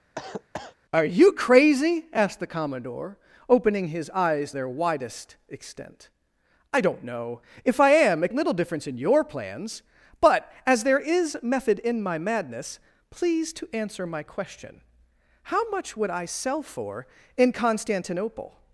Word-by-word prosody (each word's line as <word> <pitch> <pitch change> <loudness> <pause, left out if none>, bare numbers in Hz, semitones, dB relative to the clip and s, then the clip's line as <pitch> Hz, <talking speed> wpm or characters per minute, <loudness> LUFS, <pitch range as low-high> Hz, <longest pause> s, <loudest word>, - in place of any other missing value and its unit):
"Are 160 -1 +4
you 365 - +7
crazy?" 300 +5 +5
asked 210 -1 0
the 175 - -7
commodore, 150 +3 -8 0.3
opening 215 -7 +3
his 160 -1 -7
eyes 155 -6 -1
their 135 -2 -6
widest 135 -4 -5
extent. - - -17 0.6
"I - - +3
don't - - -1
know. 120 0 -9 0.2
If 255 +3 0
I 280 0 +8
am, 295 - +5
it 175 - 0
little 315 +5 0
difference 170 -4 -4
in 135 -4 -8
your 285 - +3
plans. 220 - -10 0.4
But - - +5
as 260 -2 +3
there 270 +1 +4
is 325 -2 -1
method 235 -4 0
in 235 -1 -2
my 180 -5 -3
madness, 215 +8 -5 0.3
please 325 -3 -2
to 335 - -11
answer 215 -4 -6
my 155 -3 -7
question. - - -12 0.6
How 415 +6 -2
much 370 - -7
would 210 -3 -2
I 175 0 -5
sell 270 - -4
for 275 - -11 0.3
in 250 0 +6
Constantinople?" 215 -4 -4
215 Hz, 145 wpm, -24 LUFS, 165-275 Hz, 0.6 s, I